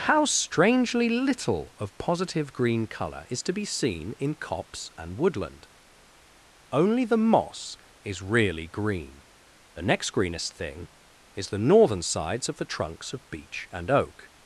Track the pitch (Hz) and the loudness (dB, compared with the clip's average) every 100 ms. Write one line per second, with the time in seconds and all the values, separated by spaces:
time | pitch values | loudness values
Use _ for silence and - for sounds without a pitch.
0 | - 302 - - - - 196 254 240 240 | 4 4 4 0 0 4 4 4 2 2
1 | 233 233 269 254 - 87 69 - 107 _ | 2 2 0 -2 -2 -2 -4 -10 -10 _
2 | - 170 180 165 143 - 120 117 110 - | -2 -2 -2 -4 -6 0 2 2 -2 -6
3 | 90 71 80 123 - 190 208 - 135 85 | -6 -8 -8 -6 -4 -4 -6 -2 -2 -2
4 | 85 - 139 151 - 87 - - - - | -8 -6 -6 -6 -6 -8 -8 -14 -14 -12
5 | 82 95 185 123 78 67 - - - - | -10 -2 -2 -2 -8 -10 -20 -20 -20 -20
6 | - - - - - - - 127 190 240 | -20 -20 -20 -20 -20 -20 -2 2 4 2
7 | 233 226 226 175 76 - - - - - | 2 4 6 6 4 -10 -14 -16 -20 -12
8 | 104 92 95 117 104 82 82 - 104 95 | -8 -8 2 4 4 2 -6 -4 -2 -2
9 | 69 69 - - - - - - 92 196 | -6 -16 -20 -20 -20 -20 -18 -6 -2 0
10 | - - 92 85 - - 82 69 85 - | 0 0 0 -2 -8 -8 -10 -10 -16 -18
11 | - - - - 95 101 117 214 190 95 | -20 -20 -14 -12 -6 0 6 8 8 4
12 | 82 98 80 110 - 151 160 - 82 82 | -2 -2 -2 -2 -4 -6 -8 -4 -6 -6
13 | - 135 - 76 73 - - 92 87 135 | -12 -12 -12 -14 -12 -14 -10 -8 0 2
14 | 87 - - - | 0 -8 -20 -20